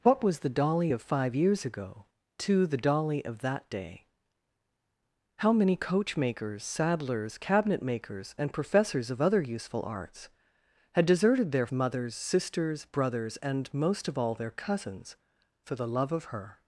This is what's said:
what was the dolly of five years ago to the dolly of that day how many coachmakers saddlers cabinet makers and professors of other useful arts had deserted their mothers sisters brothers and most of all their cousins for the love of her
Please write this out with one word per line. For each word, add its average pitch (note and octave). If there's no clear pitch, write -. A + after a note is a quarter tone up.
what C4
was F#3
the D3
dolly D#3
of A#2
five C3
years F#3+
ago G2+
to F#3+
the D3
dolly D3
of A2+
that C3
day F#2+
how G#3+
many G3+
coachmakers B2+
saddlers C3+
cabinet G#3
makers A2
and C#3+
professors D3+
of B2
other F#3+
useful A#2
arts G2
had E3+
deserted G3+
their B2+
mothers B2+
sisters D#3+
brothers A#2+
and C3+
most E3
of C3+
all A#2
their A2+
cousins -
for C3
the A#2+
love C3
of E3
her G2+